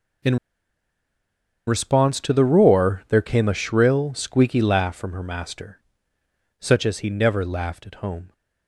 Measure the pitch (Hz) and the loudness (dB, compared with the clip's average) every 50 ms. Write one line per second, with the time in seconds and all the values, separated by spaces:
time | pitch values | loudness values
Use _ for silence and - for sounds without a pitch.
0 | _ _ _ _ _ 131 127 120 _ _ _ _ _ _ _ _ _ _ _ _ | _ _ _ _ _ -2 -2 -2 _ _ _ _ _ _ _ _ _ _ _ _
1 | _ _ _ _ _ _ _ _ _ _ _ _ _ 113 117 - - _ 139 135 | _ _ _ _ _ _ _ _ _ _ _ _ _ -4 -4 -4 0 _ 2 2
2 | 135 139 135 - - - 139 135 131 127 147 190 214 156 98 92 92 95 98 95 | 2 2 0 -4 -4 0 2 2 2 4 4 6 6 6 6 4 2 0 -2 -4
3 | _ _ 110 110 - - - 117 110 104 98 - - - 113 113 117 123 135 139 | _ _ 0 0 0 2 0 0 0 0 -2 -4 -6 -2 2 2 4 4 2 0
4 | 147 147 131 - - - - 127 127 123 - 127 110 104 98 95 92 90 87 - | -4 -6 -8 -10 -12 -2 2 2 2 4 2 0 0 2 2 0 0 -2 -6 -10
5 | - 92 85 95 92 90 87 87 85 - - - - 104 98 _ _ _ _ _ | -12 -10 -10 -10 -10 -8 -8 -10 -10 -12 -14 -16 -16 -18 -20 _ _ _ _ _
6 | _ _ _ _ _ _ _ _ _ _ _ _ - - 127 117 - 113 98 - | _ _ _ _ _ _ _ _ _ _ _ _ 0 0 0 2 2 -4 -6 -4
7 | - 104 101 101 110 117 104 101 92 90 90 87 87 85 82 - - 98 - - | -8 -8 -4 0 0 0 0 -2 -6 -6 -6 -6 -8 -8 -10 -12 -18 -20 -16 -10
8 | - 101 87 85 85 90 _ _ _ _ _ _ _ | -10 -10 -10 -10 -14 -18 _ _ _ _ _ _ _